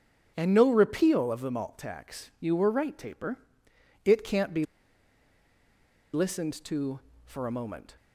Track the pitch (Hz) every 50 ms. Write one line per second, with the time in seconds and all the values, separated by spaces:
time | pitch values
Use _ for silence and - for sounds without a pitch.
0 | _ _ _ _ _ _ _ - 165 185 196 214 240 269 247 214 202 208 - -
1 | 330 320 311 185 123 123 113 120 131 131 123 113 101 90 _ - - 117 87 73
2 | - - - - - - _ _ - 165 170 170 196 208 220 262 311 285 - -
3 | - 113 - _ - 175 262 - _ _ _ _ _ _ _ _ _ _ _ _
4 | _ 190 220 220 - - 214 196 196 - 165 160 156 _ _ _ _ _ _ _
5 | _ _ _ _ _ _ _ _ _ _ _ _ _ _ _ _ _ _ _ _
6 | _ _ - 151 185 185 185 - 170 156 147 - _ - 165 147 143 135 135 135
7 | _ - - - - - - 139 127 117 117 123 120 110 92 67 - - - _
8 | _ _